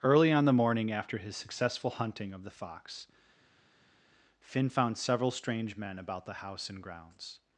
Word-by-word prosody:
Early 150 +5 +8
on 145 -1 +6
the 140 - +7
morning 115 -2 +4
after 105 +1 -4
his 100 0 -10
successful 125 0 -2
hunting 110 -4 -6
of 95 -1 -14
the 105 - -12
fox, - - -12 1.3
Finn 130 0 -1
found 125 -4 +1
several 125 0 +2
strange 115 -4 -4
men 100 -2 -9
about 95 0 -8
the - - -10
house 100 +1 -8
and 95 -1 -12
grounds. 85 -3 -14
115 Hz, 165 wpm, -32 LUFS, 100-125 Hz, 1.3 s, Early